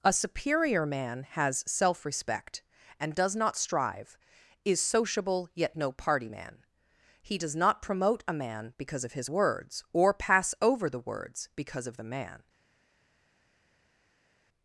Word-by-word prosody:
"A 195 - +7
superior 255 - +2
man 130 -3 -4
has 140 -2 0
self 180 -4 +2
respect, 145 -2 -4 0.4
and 155 +1 -3
does 185 +5 +2
not 220 0 +1
strive; - - -2 0.5
is 190 -4 +4
sociable, 200 -5 +2
yet 165 -1 -1
no 145 -4 -1
party 135 -2 0
man. 110 0 -14 0.6
"He 205 - -3
does 165 -5 -3
not 185 +6 +4
promote 205 +3 +1
a - - -1
man 115 -7 -7
because 140 -1 -5
of 120 - -8
his 135 0 -5
words, 195 +6 0
or 185 +4 +6
pass 190 -2 +4
over 225 -6 +4
the 125 -4 -6
words - - -8
because 130 -4 -7
of 120 - -9
the - - -12
man." 130 +4 -9
160 Hz, 145 wpm, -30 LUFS, 135-195 Hz, 0.6 s, A